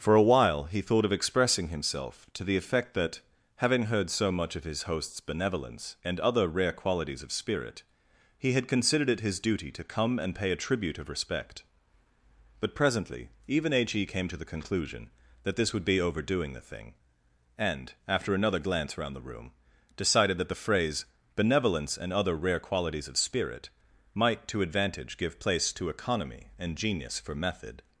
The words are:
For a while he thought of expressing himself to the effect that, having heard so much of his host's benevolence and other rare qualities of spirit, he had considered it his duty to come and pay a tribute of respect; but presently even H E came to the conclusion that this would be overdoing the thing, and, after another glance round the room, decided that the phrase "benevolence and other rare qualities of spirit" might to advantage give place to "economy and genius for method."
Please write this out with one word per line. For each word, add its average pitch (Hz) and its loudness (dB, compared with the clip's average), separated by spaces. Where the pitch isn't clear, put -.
For 107 6
a 110 10
while 107 6
he 92 -4
thought 110 4
of 95 2
expressing 101 2
himself 73 -6
to - -8
the 95 2
effect 120 -2
that, 85 0
having 123 2
heard 104 0
so 98 0
much 87 -2
of 76 -6
his 76 -6
host's 80 -4
benevolence 80 -4
and 90 -2
other 110 4
rare 87 2
qualities 76 -2
of 65 -12
spirit, 73 -6
he 131 0
had 127 2
considered 131 2
it 104 2
his 101 -2
duty 101 0
to 80 -12
come 113 0
and 87 -2
pay 98 -2
a 90 2
tribute 98 -2
of 71 -10
respect; - -6
but 107 -2
presently 95 0
even 151 2
H 120 2
E 101 2
came 92 -2
to 82 -6
the - -10
conclusion 76 -4
that 95 -2
this 113 2
would 95 -4
be 95 4
overdoing 80 0
the 60 -14
thing, 55 -16
and, 78 -4
after 98 0
another 98 2
glance 80 -2
round 71 -6
the 64 -12
room, 60 -14
decided 98 4
that 90 0
the - -6
phrase 85 2
"benevolence 107 2
and 90 -6
other 92 2
rare 85 0
qualities 80 -2
of 65 -6
spirit" - -4
might 113 0
to 104 0
advantage 85 -2
give 85 -4
place - 0
to 90 -4
"economy 78 -6
and 85 -4
genius 90 -4
for - -8
method." 78 -6